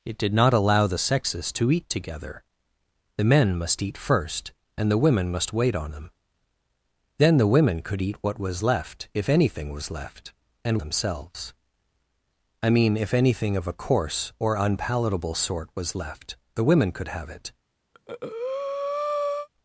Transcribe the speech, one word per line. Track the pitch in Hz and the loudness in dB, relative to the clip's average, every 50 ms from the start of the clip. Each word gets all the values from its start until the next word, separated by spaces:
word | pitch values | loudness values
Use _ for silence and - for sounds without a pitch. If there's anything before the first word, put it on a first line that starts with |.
| _ | _
It | - 107 | -10 -4
did | - 110 101 104 | -2 -2 2 4
not | 113 117 131 123 | 4 6 6 6
allow | 110 98 104 104 104 107 | 4 4 4 4 4 4
the | 98 90 | 2 0
sexes | 82 - - 135 135 - - - 90 - - - | -2 0 0 -2 -2 -2 -4 -6 -6 -8 -8 -4
to | - 117 120 | 0 2 2
eat | 156 175 - | 2 0 -2
together; | _ - 104 90 - 80 76 - 71 - - _ _ _ _ _ _ _ _ _ _ _ _ _ _ _ | _ -8 -8 -6 -8 -10 -10 -10 -12 -12 -14 _ _ _ _ _ _ _ _ _ _ _ _ _ _ _
the | - 104 | 2 4
men | 113 135 151 127 98 90 | 6 6 6 6 4 2
must | 85 85 - - - 101 | 0 0 -2 -2 -2 -2
eat | 98 - - | -6 -6 -8
first, | - - 139 101 76 80 - - - - _ _ _ _ _ | 0 0 0 0 0 -4 -8 -10 -10 -12 _ _ _ _ _
and | - 110 104 | -2 2 2
the | 107 | 2
women | 110 135 160 131 98 90 90 | 4 4 4 4 4 0 -2
must | 87 87 - - - | -2 -2 -4 -2 -2
wait | 110 123 127 101 | 0 0 0 0
on | 85 78 76 | -2 -6 -6
them. | 76 73 76 - _ _ _ _ _ _ _ _ _ _ _ _ _ _ _ _ _ _ _ _ _ - | -10 -12 -14 -16 _ _ _ _ _ _ _ _ _ _ _ _ _ _ _ _ _ _ _ _ _ 4
Then | 147 160 165 | 4 6 6
the | 139 110 | 6 6
women | 101 110 151 160 110 85 80 - | 6 6 6 4 4 2 -2 -6
could | - 101 98 | -6 -4 -2
eat | 95 95 104 - | -2 -4 -4 -4
what | - 101 104 - | -6 -6 -4 -4
was | 101 92 90 87 104 | -6 -6 -4 -2 -2
left | 117 127 90 78 - - _ - _ _ | 0 0 -2 -4 -8 -14 _ -18 _ _
if | 107 - - | -4 0 2
anything | 143 175 165 120 - - 76 73 | 4 4 2 2 0 -6 -8 -8
was | 73 73 76 - | -8 -10 -10 -10
left | 85 76 73 - - - _ - _ _ _ _ _ _ _ | -8 -10 -10 -12 -14 -18 _ -20 _ _ _ _ _ _ _
and | 117 110 | -2 -2
themselves. | 107 76 78 85 - - 101 87 85 80 82 - - - - _ _ _ _ _ _ _ _ _ _ _ _ _ _ _ _ _ _ _ _ _ _ | -2 -2 -4 -6 -4 -4 -4 -4 -6 -10 -14 -14 -14 -14 -14 _ _ _ _ _ _ _ _ _ _ _ _ _ _ _ _ _ _ _ _ _ _
I | - 113 | 2 2
mean, | 117 117 117 110 104 110 | 4 4 4 4 2 0
if | 107 - - | 0 0 2
anything | 123 127 131 113 - 110 104 98 | 4 4 4 2 2 -2 -2 0
of | 95 85 | -2 -2
a | 87 | -4
coarse | - - - - 135 104 80 - - - - - _ _ | -8 -8 -2 0 0 0 0 -2 -6 -8 -8 -10 _ _
or | 117 110 110 | -2 0 0
unpalatable | 101 101 101 101 95 - - 123 123 117 110 98 87 82 82 80 | 2 2 0 0 0 -2 -2 -2 0 0 0 -2 -2 -2 -4 -4
sort | - - - 95 82 76 - _ | -4 -4 -2 -4 -6 -6 -8 _
was | 95 90 - - | -8 -8 -6 -6
left, | 95 78 71 - - - - - _ _ _ _ | -6 -8 -8 -10 -14 -16 -18 -18 _ _ _ _
the | - 113 | -2 2
women | 135 175 165 113 92 | 4 4 4 4 2
could | - - 92 - | -2 -6 -8 -8
have | - 87 78 78 | -8 -10 -10 -10
it. | - - _ - _ _ _ _ _ _ _ _ _ - _ - - - - - 440 453 480 523 539 554 554 554 554 554 571 571 571 587 587 587 587 587 571 571 571 571 587 587 _ _ | -14 -16 _ -18 _ _ _ _ _ _ _ _ _ -20 _ -14 -12 -10 -10 -10 -8 -8 -6 -6 -6 -6 -6 -6 -6 -6 -4 -4 -4 -4 -4 -2 -2 -2 -2 -2 -4 -6 -8 _ _ _